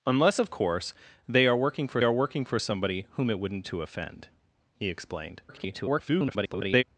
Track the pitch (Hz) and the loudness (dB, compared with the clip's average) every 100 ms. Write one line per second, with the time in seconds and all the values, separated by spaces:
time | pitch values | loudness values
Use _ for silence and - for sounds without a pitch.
0 | - 131 170 - 226 - 92 85 - - | 2 4 4 4 -4 0 0 0 -4 -14
1 | - - - 123 127 123 139 - 139 123 | -20 -18 0 4 6 4 2 0 -2 2
2 | 117 120 139 151 127 113 - 98 95 92 | 2 2 0 -2 -2 -2 -2 -2 -2 -2
3 | - - 123 101 98 98 - 90 78 - | -6 -2 -2 0 -2 -6 -6 -6 -6 -8
4 | 80 - - _ _ _ _ _ 101 85 | -10 -12 -20 _ _ _ _ _ -6 -6
5 | - 85 78 - - - 95 - 110 147 | -8 -10 -10 -16 -20 -10 -10 -6 -2 -2
6 | - 170 139 107 101 92 98 123 127 | 0 0 0 -2 -4 -4 2 2 2